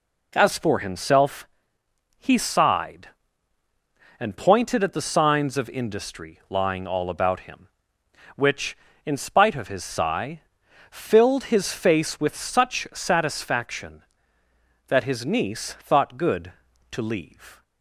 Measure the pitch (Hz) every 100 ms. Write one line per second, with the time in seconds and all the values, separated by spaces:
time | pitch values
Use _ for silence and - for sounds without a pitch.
0 | _ _ _ - 196 - 175 113 101 90
1 | - 139 143 - - _ _ _ _ _
2 | _ _ - 254 - - 151 92 82 82
3 | - _ _ _ _ _ _ _ _ _
4 | _ _ 117 - - 220 240 240 190 160
5 | - 175 151 147 143 131 117 131 120 98
6 | - - 80 82 _ 95 95 92 92 92
7 | 90 87 92 92 - 76 92 _ _ _
8 | _ _ - - 139 139 - - _ _
9 | - 143 - 196 214 139 101 95 - -
10 | 82 85 120 160 _ _ _ _ - -
11 | - 220 247 269 - 220 - - 190 160
12 | 156 - 151 - - - 254 - - -
13 | - 170 156 - - 127 117 - 82 78
14 | _ _ _ _ _ _ _ _ _ 135
15 | 120 120 123 233 101 107 - - - 143
16 | 131 123 165 92 87 - _ _ _ -
17 | 110 107 73 _ - - _ _